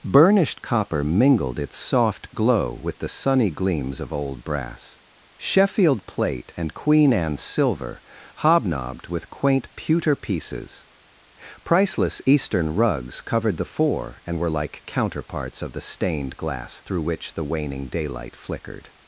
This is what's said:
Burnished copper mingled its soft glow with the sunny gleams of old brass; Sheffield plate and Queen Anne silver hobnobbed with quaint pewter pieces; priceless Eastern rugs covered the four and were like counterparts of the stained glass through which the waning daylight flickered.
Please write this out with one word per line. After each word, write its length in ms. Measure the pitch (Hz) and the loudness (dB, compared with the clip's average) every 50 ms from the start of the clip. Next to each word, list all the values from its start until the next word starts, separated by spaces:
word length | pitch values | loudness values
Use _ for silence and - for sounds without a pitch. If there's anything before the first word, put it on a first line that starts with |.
| - | -2
Burnished 600 | 104 92 139 160 190 208 208 156 - - - - | 6 8 8 8 8 8 6 4 2 -2 -10 -4
copper 400 | - 123 113 101 - - 73 73 | 0 0 0 0 0 0 0 2
mingled 560 | 73 82 98 127 143 135 95 73 65 60 65 | 2 4 6 6 6 6 4 2 -2 -2 -4
its 160 | 71 - - | -4 -4 -6
soft 580 | - - - - 127 117 110 104 - - - - | -8 -4 0 2 2 2 2 0 -4 -14 -10 -4
glow 400 | - 110 123 120 98 69 60 58 | 0 2 2 4 2 2 -2 -4
with 240 | - - 85 78 | -4 -6 -6 -4
the 120 | - 80 | -4 -6
sunny 440 | 76 - - - 135 135 131 117 95 | -6 -6 -2 0 2 2 4 2 2
gleams 480 | 76 - 92 95 87 76 65 67 67 69 | 0 0 0 0 0 0 -2 -4 -4 -6
of 140 | 76 64 78 | -6 -4 -4
old 320 | 73 73 69 67 60 - | -4 -4 -4 -6 -8 -6
brass; 520 | 80 73 71 64 57 55 - - - - - - _ _ _ - _ _ | -4 -4 -4 -4 -8 -12 -16 -18 -20 -20 -20 -20 _ _ _ -20 _ _
Sheffield 720 | - - - - 190 196 196 - - 190 160 135 101 - | -10 -8 0 4 4 4 4 2 2 4 4 4 0 -4
plate 480 | - - - 110 90 69 62 - - - | -8 -2 -2 0 0 -2 -4 -8 -12 -8
and 180 | - 85 80 - | -6 -6 -6 -6
Queen 380 | - - 147 151 156 151 139 | -4 0 2 4 6 6 6
Anne 240 | 120 95 82 78 76 | 4 4 2 0 -2
silver 680 | 67 - - - - 143 127 95 69 65 58 53 - - - - - - - - | -4 -4 -4 0 0 0 0 0 -2 -6 -10 -10 -12 -18 -20 -20 -20 -20 -20 -12
hobnobbed 720 | - - 156 170 170 123 95 78 67 64 62 64 - - - | -2 2 2 2 4 2 0 -2 -2 -4 -6 -8 -10 -8 -6
with 200 | 87 82 - - | -6 -6 -6 -8
quaint 380 | - - - 139 135 135 - - - | -8 0 2 2 2 2 0 -4 -16
pewter 400 | - - - 160 170 - 160 143 | -10 -2 0 0 2 2 0 0
pieces; 680 | - - - 98 78 - - 67 58 52 - - - - _ _ _ _ _ _ _ _ _ _ - - - - - - | 0 0 -4 -4 -4 -4 -6 -8 -8 -10 -12 -16 -20 -20 _ _ _ _ _ _ _ _ _ _ -20 -20 -20 -20 -18 -2
priceless 560 | - 165 185 202 190 - - 95 82 - - - | 2 2 4 4 2 2 0 0 0 0 0 4
Eastern 440 | 131 139 139 - - - 92 82 78 | 4 4 4 4 0 0 0 0 2
rugs 500 | 80 95 117 110 80 67 64 62 - - | 2 2 2 2 0 -2 -4 -8 -12 -12
covered 380 | - - - 113 98 110 87 | -6 -2 -2 0 0 0 0
the 80 | 80 92 | 0 -4
four 560 | - - - 160 151 98 69 58 57 57 - _ | -6 0 0 0 0 0 -2 -4 -8 -10 -12 _
and 140 | - 85 80 | -6 -2 -2
were 100 | 85 82 | 0 0
like 340 | 78 76 76 76 - - - | 0 0 -2 -4 -8 -14 -18
counterparts 760 | - - 127 113 101 - 73 67 - 90 78 65 65 - - | -6 -2 -2 -2 -2 -2 -6 -8 -6 -6 -6 -6 -6 -6 -8
of 120 | 76 69 65 | -8 -6 -6
the 80 | 73 | -8
stained 560 | - - - - 110 92 80 73 69 67 - | -8 -8 -6 -4 -2 -2 -2 -2 -4 -6 -6
glass 440 | - - 78 69 64 58 - - - | -6 -4 -4 -4 -6 -8 -12 -14 -16
through 200 | - - 98 87 | -8 -6 -4 -2
which 320 | 76 80 82 - - - - | -2 -2 -4 -4 -8 -10 -6
the 100 | - 78 | -6 -4
waning 460 | 73 82 78 76 71 69 67 69 64 | -4 -4 -4 -4 -4 -6 -6 -8 -6
daylight 480 | - 85 78 71 64 58 58 58 - | -4 -4 -4 -4 -6 -8 -10 -12 -14
flickered. 540 | - - - 85 - - - 50 50 - - _ - - | -14 -10 -8 -8 -8 -8 -14 -14 -14 -16 -20 _ -20 -20